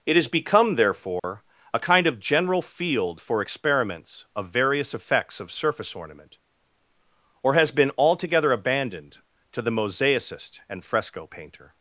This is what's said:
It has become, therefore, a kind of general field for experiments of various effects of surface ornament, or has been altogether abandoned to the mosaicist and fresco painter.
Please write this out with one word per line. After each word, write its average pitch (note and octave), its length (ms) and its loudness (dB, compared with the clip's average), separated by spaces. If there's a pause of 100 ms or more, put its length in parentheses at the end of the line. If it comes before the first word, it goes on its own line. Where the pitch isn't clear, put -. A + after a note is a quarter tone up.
It D#3 100 0
has E3+ 120 2
become, G3+ 480 2
therefore, F#2+ 680 -2 (300)
a A#2 60 0
kind F3+ 280 4
of B2 140 -2
general F3+ 420 0
field G#2+ 580 -4
for A2 240 -2
experiments G#2 960 -4
of G2 140 -6
various C3+ 440 0
effects - 480 -2
of F#2 100 -12
surface - 440 -4
ornament, D#2 420 -16 (1040)
or C3+ 120 2
has D#3+ 160 4
been C#3 260 4
altogether D#3 560 2
abandoned A2 640 -4 (360)
to A#2+ 100 -6
the A2+ 80 0
mosaicist A2+ 960 -2
and F#2+ 160 -12
fresco F#2 420 -4
painter. D2 540 -20